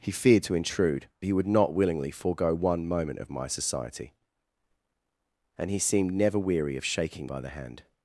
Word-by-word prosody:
He 100 - -5
feared 110 +2 +6
to 90 - -1
intrude, 85 -4 0 0.2
he 100 - 0
would 95 0 +1
not 105 -6 +4
willingly 80 -7 +1
forego 85 0 -1
one 85 -1 0
moment 85 -3 -3
of - - -11
my 65 -1 -7
society; - - -4 1.4
and 85 - -4
he 100 0 -2
seemed 95 +1 +3
never 105 +2 +2
weary 80 -8 -1
of 65 - -7
shaking 65 - -3
by 65 +1 -8
the 70 - -10
hand. 65 -5 -13
85 Hz, 180 wpm, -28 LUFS, 70-95 Hz, 1.4 s, feared